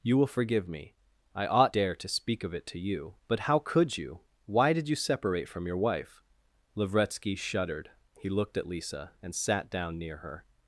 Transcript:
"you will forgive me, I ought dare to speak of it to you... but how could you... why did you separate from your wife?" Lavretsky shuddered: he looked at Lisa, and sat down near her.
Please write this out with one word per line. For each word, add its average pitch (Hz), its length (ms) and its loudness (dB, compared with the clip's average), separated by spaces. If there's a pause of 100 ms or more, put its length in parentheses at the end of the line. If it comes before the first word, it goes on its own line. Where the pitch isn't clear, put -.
"you 120 140 4
will 135 100 6
forgive 113 400 0
me, 78 280 -10 (400)
I 101 100 0
ought 123 300 6
dare 98 240 2
to - 120 -10
speak - 360 -4
of 87 80 -4
it 85 160 -6
to - 100 -10
you... 90 360 -4 (140)
but 113 120 0
how 151 200 2
could 165 360 2
you... - 240 -10 (240)
why 123 300 4
did 156 160 -2
you 151 60 2
separate 95 520 -2
from 87 180 -8
your 87 120 -2
wife?" 95 440 -2 (520)
Lavretsky 104 600 0
shuddered: 85 540 -4 (320)
he 98 80 -6
looked 101 300 -2
at - 100 -4
Lisa, 85 440 -8 (100)
and 87 120 -10
sat - 360 -2
down 85 280 -4
near 80 200 -8
her. 78 260 -12 (240)